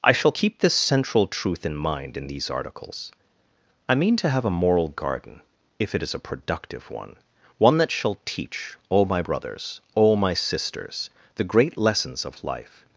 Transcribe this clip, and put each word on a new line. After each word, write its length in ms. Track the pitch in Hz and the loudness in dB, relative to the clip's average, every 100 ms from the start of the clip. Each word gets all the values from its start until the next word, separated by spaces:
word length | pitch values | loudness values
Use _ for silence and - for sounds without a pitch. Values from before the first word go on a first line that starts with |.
I 80 | 131 | 4
shall 180 | 131 156 | 4 2
keep 320 | - 208 _ | 4 -2 _
this 140 | 180 | 2
central 520 | - - 135 131 113 95 | 2 2 2 2 2 2
truth 400 | - 98 85 85 | 0 -2 -2 -4
in 80 | |
mind 420 | 73 78 73 67 69 | -4 -4 -4 -8 -10
in 120 | 69 | -8
these 220 | 69 - | -8 -6
articles. 600 | 65 65 - - - - _ _ _ _ _ _ _ - | -6 -6 -12 -16 -14 -18 _ _ _ _ _ _ _ 0
I 60 | |
mean 220 | 131 190 233 | 2 2 2
to 100 | 160 | 2
have 160 | 131 | 0
a 60 | 117 | 0
moral 380 | 87 90 90 80 | 2 4 4 2
garden, 520 | 73 73 65 - - _ _ _ _ | -4 -4 -4 -8 -20 _ _ _ _
if 160 | 101 | -4
it 80 | 90 | -2
is 120 | 78 | -4
a 60 | - | -8
productive 720 | - 67 - - - 62 - | -10 -10 -6 -6 -6 -14 -12
one, 260 | 57 50 - _ _ _ _ | -12 -12 -18 _ _ _ _
one 200 | 110 160 | 6 6
that 120 | 165 | 0
shall 300 | - 110 101 | 0 -2 -4
teach, 520 | - - 67 - - - _ | -8 -8 -8 -10 -12 -16 _
O 140 | 98 | 4
my 180 | 95 90 | 4 0
brothers! 600 | 85 69 62 50 - - _ - | -2 -4 -4 -10 -12 -14 _ 4
O 200 | 110 107 | 4 6
my 180 | 95 | 2
sisters! 760 | 87 - - - - - - - _ _ | 0 -2 -4 -6 -10 -10 -12 -12 _ _
the 80 | - | -8
great 340 | 92 110 147 - | 2 4 2 2
lessons 480 | 107 101 65 64 | 0 0 -6 -8
of 180 | - - | -10 -10
life. 440 | 69 62 57 - _ | -8 -8 -12 -20 _